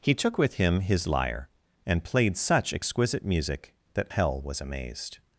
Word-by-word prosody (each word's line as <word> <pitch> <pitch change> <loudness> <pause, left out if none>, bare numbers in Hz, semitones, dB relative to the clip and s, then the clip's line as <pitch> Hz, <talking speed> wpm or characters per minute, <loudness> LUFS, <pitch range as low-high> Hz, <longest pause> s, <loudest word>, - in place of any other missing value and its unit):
He 140 - +4
took 230 -1 0
with 145 -8 +3
him 90 -1 +3
his 95 -3 +1
lyre, 65 -4 -1 0.4
and 85 -1 0
played 100 0 +2
such - - +3
exquisite 120 -1 0
music 85 -7 -2 0.2
that - - -2
hell 65 - 0
was 70 0 -6
amazed. 65 -3 -8
90 Hz, 165 wpm, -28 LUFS, 70-115 Hz, 0.4 s, He